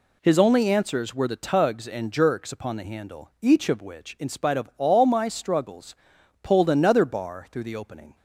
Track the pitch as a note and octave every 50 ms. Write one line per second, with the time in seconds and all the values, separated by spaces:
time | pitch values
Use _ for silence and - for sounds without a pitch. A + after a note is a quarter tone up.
0 | _ _ _ _ _ F3 D#3+ E3 G3 A3+ B3 B3 A3+ G3 G3 G#3 G#3 - - B2+
1 | A#2 A2 B2 C3 C3 B2 A2+ - - - - F#3+ E3+ B2+ A2+ A#2 A2+ A#2 G#2 A#2+
2 | A2+ G#2+ G#2+ C#3+ D#3+ D#3 B2+ G2 - - C3 _ - B2 A2+ G#2+ F#2+ G2+ A2 G#2+
3 | G#2 F#2+ E2+ D#2 D2+ _ _ _ - B3 D4+ E4 - - C#3 G2+ G2+ G2 E2+ D#2+
4 | - - - _ D#3 B2+ - - - D3 C#3+ C3+ A2+ - _ - C#3 D3 F#3 A3+
5 | C4 C4 A#3+ A3+ A3 A3+ - - - - F3+ D#3 B2+ G#2+ F2+ F2 - - - _
6 | _ _ _ _ _ _ _ _ - - G3 F#3+ F3 E3 D3 C#3+ D#3+ G3 A#3 B3
7 | E3 B2 A#2+ G2+ F#2 F2 F2+ F#2 F#2 _ - B2+ A2+ A2+ A2+ G#2+ G#2+ _ F2+ D#2
8 | D2 D2+ - _